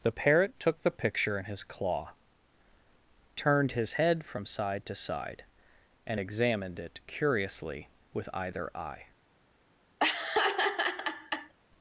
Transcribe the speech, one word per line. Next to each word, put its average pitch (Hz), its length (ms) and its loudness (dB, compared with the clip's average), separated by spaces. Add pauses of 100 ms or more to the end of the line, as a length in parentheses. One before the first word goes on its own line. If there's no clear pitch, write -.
The 117 80 4
parrot 165 480 4
took - 220 2
the - 80 4
picture - 480 0
in 95 80 -6
his 104 180 -6
claw, 82 500 -2 (1200)
turned 143 380 4
his 113 200 0
head 165 340 2
from 101 200 -8
side 101 400 -2
to 101 100 -6
side, - 480 -4 (640)
and 107 140 -2
examined 101 600 0
it 87 280 -12
curiously 98 840 -2 (240)
with - 220 -4
either 92 400 -4
eye. 78 320 -8 (2750)